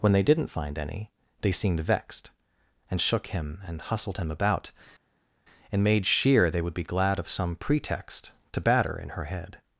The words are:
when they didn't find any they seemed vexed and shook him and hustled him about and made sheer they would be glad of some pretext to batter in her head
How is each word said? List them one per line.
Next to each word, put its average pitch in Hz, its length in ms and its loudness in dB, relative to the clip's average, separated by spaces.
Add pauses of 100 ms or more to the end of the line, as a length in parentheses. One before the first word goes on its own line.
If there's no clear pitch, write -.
when 107 100 6
they 98 120 6
didn't 151 240 4
find 76 300 -4
any 78 340 -8 (300)
they 101 100 2
seemed 90 280 2
vexed - 520 -4 (580)
and 90 100 -2
shook - 280 0
him 80 380 -6
and 82 140 -8
hustled - 380 -4
him 82 120 -2
about 98 420 -2 (1000)
and 101 100 2
made 104 220 4
sheer 113 460 4
they 85 100 0
would 82 140 -4
be 87 80 -4
glad 92 360 0
of 87 100 -6
some 87 260 0
pretext - 800 -4 (200)
to - 80 -2
batter 113 380 2
in 82 120 -8
her 80 140 -6
head 85 340 -10 (200)